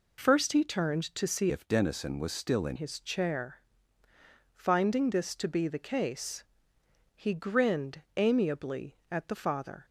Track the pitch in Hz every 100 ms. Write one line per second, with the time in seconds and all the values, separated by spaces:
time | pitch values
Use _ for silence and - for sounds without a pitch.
0 | _ - - 294 - 302 302 - 160 151
1 | - - 190 - 190 - - 110 92 71
2 | - 69 80 - - 120 73 65 151 -
3 | - - 175 143 123 - _ _ _ _
4 | _ _ - - _ _ - 180 202 247
5 | 277 196 170 - 180 170 165 151 - 269
6 | 151 127 - - _ _ _ _ _ _
7 | _ _ 208 170 196 226 240 160 139 139
8 | _ - 214 247 175 147 135 131 143 _
9 | _ 170 - 214 170 139 135 98 -